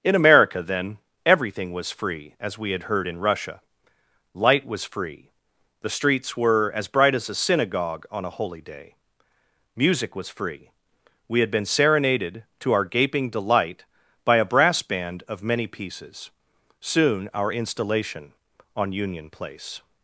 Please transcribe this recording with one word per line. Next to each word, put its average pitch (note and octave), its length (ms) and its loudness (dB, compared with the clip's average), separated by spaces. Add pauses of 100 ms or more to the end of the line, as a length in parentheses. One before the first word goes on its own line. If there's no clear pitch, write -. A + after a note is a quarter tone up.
In F#3+ 120 2
America, D3 480 8
then, F#2+ 340 -4 (300)
everything A2 460 2
was F2 180 -6
free, D#2+ 480 -8
as G#2 180 -8
we G#2+ 140 -4
had F#2 120 -4
heard F#2+ 240 -2
in E2+ 120 -6
Russia. G2+ 420 -2 (720)
Light C3 320 2
was A2 200 -8
free; E2 420 -10 (540)
the G#2+ 80 -6
streets - 480 -2
were A2 360 2
as G#2+ 140 -6
bright C#3 260 4
as A#2 140 -4
a G#2+ 60 -8
synagogue F#2+ 760 -2
on G2+ 140 -6
a F2 120 -8
holy F2 260 -8
day. D2 340 -18 (800)
Music C#3 400 0
was F#2+ 140 -8
free; D#2+ 400 -10 (580)
we A#2+ 140 2
had A2 100 0
been G#2 140 0
serenaded, C3 760 0 (160)
to B2+ 120 0
our G2+ 140 4
gaping C3+ 420 0
delight, G2+ 560 0 (400)
by A#2+ 140 4
a G#2+ 100 2
brass D3+ 340 4
band F2+ 460 -6
of G2 160 -8
many A#2 240 -2
pieces, - 640 -14 (500)
soon A2+ 540 0
our G#2 180 -2
installation G#2+ 800 -4 (460)
on G2 160 -2
Union F#2 360 -6
Place. - 520 -12 (220)